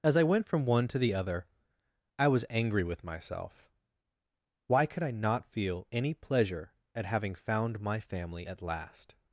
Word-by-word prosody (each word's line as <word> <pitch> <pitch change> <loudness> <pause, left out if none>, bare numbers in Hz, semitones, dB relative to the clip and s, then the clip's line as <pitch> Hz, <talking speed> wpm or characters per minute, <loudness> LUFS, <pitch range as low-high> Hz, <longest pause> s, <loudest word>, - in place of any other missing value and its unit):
As 155 +1 +6
I 165 - +9
went 200 +7 +4
from 160 -5 +2
one 120 0 +4
to 135 +3 -2
the 120 -4 +4
other 90 -2 -3 0.7
I 140 +1 +6
was 125 -4 +4
angry 115 -4 +2
with 85 0 -6
myself. 85 -1 -9 1.0
Why 130 +4 +6
could 160 +3 -5
I 150 - -1
not 110 +1 -1
feel 95 -4 -3
any 125 +6 0
pleasure 120 - 0 0.2
at - - -3
having 105 -4 -1
found 110 +3 -1
my 105 +1 -2
family 85 -4 -8
at 95 0 -10
last. 80 -2 -8
110 Hz, 175 wpm, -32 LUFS, 90-130 Hz, 1.0 s, I